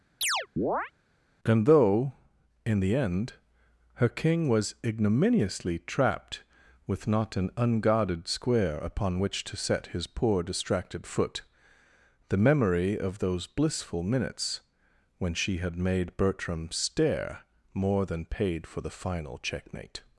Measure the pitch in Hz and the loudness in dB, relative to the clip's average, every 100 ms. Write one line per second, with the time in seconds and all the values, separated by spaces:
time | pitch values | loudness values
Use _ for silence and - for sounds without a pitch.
0 | _ _ - - - - 190 247 494 _ | _ _ -4 -4 -4 -2 0 -2 -4 _
1 | _ _ _ _ - 113 110 156 107 104 | _ _ _ _ 2 4 8 8 8 4
2 | 135 - _ _ _ _ - 104 95 123 | 0 -8 _ _ _ _ -2 2 2 2
3 | 107 90 123 - _ _ _ _ _ - | 0 -2 -4 -8 _ _ _ _ _ -2
4 | 123 - 160 165 156 110 104 - 117 110 | -2 2 0 2 2 2 0 -4 -6 0
5 | 107 113 208 233 104 - 92 85 - - | 2 4 4 4 2 -2 -4 -4 -4 2
6 | 123 - - - _ _ - _ - 95 | 2 0 -8 -16 _ _ -20 _ -6 -4
7 | - 107 107 98 92 - 120 113 107 110 | 0 0 0 -2 -2 0 2 4 4 4
8 | 98 85 - - 127 120 90 76 85 - | 2 -2 -4 -4 0 2 2 -2 -6 -2
9 | 98 90 98 - - 101 - 104 - 90 | -2 0 -2 -4 -8 -8 -2 -2 -2 -6
10 | 82 - 120 95 85 90 - 98 - 87 | -6 -2 0 2 -2 -6 -2 -4 -4 -12
11 | - - - - - _ _ _ _ _ | -6 -2 -2 -4 -14 _ _ _ _ _
12 | _ _ _ 95 117 151 104 87 92 107 | _ _ _ 2 4 4 4 2 0 0
13 | 95 92 95 90 - - 151 - - 85 | -4 -2 -2 -2 -4 -2 -2 -2 -6 -4
14 | 87 127 87 - - - _ _ _ _ | -2 -2 -2 -6 -8 -8 _ _ _ _
15 | _ _ 90 80 - 90 90 85 90 92 | _ _ -4 -2 -2 -2 -4 -2 0 0
16 | 87 - 95 95 - 82 80 - - - | -2 0 0 0 -6 -6 -6 -6 -4 0
17 | 156 78 50 - _ _ _ 95 95 98 | 0 0 -4 -10 _ _ _ -2 0 0
18 | 95 82 82 - 101 82 - - 76 - | 0 -4 -6 -2 -2 -2 -6 -10 -10 -8
19 | 95 87 73 64 - 71 - - - - | -6 -6 -6 -10 -8 -10 -10 -16 -14 -18
20 | _ | _